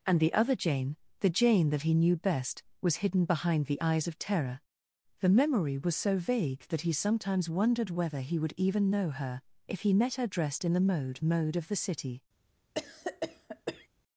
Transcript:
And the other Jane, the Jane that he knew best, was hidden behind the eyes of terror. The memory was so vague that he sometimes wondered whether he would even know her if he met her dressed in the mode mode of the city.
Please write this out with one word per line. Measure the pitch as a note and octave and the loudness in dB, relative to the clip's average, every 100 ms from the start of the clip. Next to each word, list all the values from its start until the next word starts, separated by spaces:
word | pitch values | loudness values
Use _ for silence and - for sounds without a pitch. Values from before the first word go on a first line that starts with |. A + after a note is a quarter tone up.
And | - F3 | 2 2
the | D#3 | 4
other | G3+ A#3 | 2 0
Jane, | C4 F3 C3+ C3 D3 - - | 0 0 -2 -4 -8 -16 -2
the | F#3+ | 0
Jane | E3+ A#3+ G#3 D#3 | 4 4 4 4
that | D3 | 0
he | D#3 | 2
knew | E3 E3+ | 4 4
best, | E3 G3 C#3+ C3 - - - | 2 0 -2 -4 -10 -16 -4
was | F3+ - | -2 0
hidden | G3+ F#3 | 0 0
behind | F3 D#3 F3 D#3+ C#3+ | 2 0 2 0 0
the | C#3+ | -2
eyes | D#3+ D#3+ D#3+ | 0 0 -2
of | - | -8
terror. | - F#3+ B2+ C3 _ _ _ _ _ _ | -4 -2 -2 -8 _ _ _ _ _ _
The | F#3 | 4
memory | G#3 D4+ B3 D3+ C#3 | 4 4 2 0 -2
was | E3+ - | -2 -2
so | G3+ G3 | -2 0
vague | F3 B3 D3 C3 - | 0 0 -2 -4 -4
that | D#3+ | -2
he | E3+ | -2
sometimes | D#3 G#3 A3 G3 F#3+ E3 | 0 0 0 0 -2 0
wondered | E3 A3 A#3+ F#3+ | 0 0 0 -2
whether | E3+ E3+ C#3+ | -2 -2 -4
he | C3 E3+ | -2 -2
would | D#3 | -2
even | - F#3 G3+ G3 | 0 0 2 2
know | G3+ F3+ | 0 -2
her | C3+ C3+ B2 _ - - | -4 -6 -6 _ -20 -8
if | G3 | -2
he | G#3 | 2
met | G3 C4 | 2 2
her | B3+ A#3+ | -2 -4
dressed | - D3+ - | -2 -2 -2
in | F3 | 0
the | F3+ | 2
mode | F#3+ E3+ C3 B2+ | 2 0 -4 -2
mode | D#3+ E3+ D#3 E3 | 0 0 0 -2
of | D#3+ | -4
the | |
city. | G#3 - E3 C3 B2 _ _ _ _ _ - - - - - - - _ - - - - _ _ | -6 -4 -6 -6 -10 _ _ _ _ _ -14 -14 -12 -12 -8 -12 -12 _ -12 -10 -12 -20 _ _